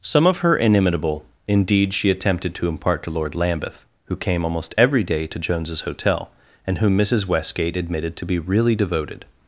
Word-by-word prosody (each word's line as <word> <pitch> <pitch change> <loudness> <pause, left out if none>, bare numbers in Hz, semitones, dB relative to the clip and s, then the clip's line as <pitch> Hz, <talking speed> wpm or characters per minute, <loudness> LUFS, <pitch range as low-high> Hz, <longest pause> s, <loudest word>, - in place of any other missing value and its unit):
Some 150 +1 +4
of 180 0 +4
her 170 -3 +4
inimitable, 85 -8 +2 0.2
indeed, 100 -1 +3
she 100 - +2
attempted 95 -2 -1
to 85 - -2
impart 80 -2 -2
to 85 - -6
Lord 80 -2 -4
Lambeth, 85 -2 -3 0.2
who - - -4
came 85 -1 -2
almost 80 0 -4
every 125 +1 +5
day 80 -3 -2
to 85 - -9
Jones's 80 -1 -1
Hotel, - - -2 0.3
and 95 -1 -2
whom 105 -3 +3
Missus 105 0 +3
Westgate 85 0 -1
admitted 85 -2 -4
to - - -5
be 90 0 -1
really 110 +7 +1
devoted. 85 -7 -3
90 Hz, 185 wpm, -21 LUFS, 80-105 Hz, 0.3 s, every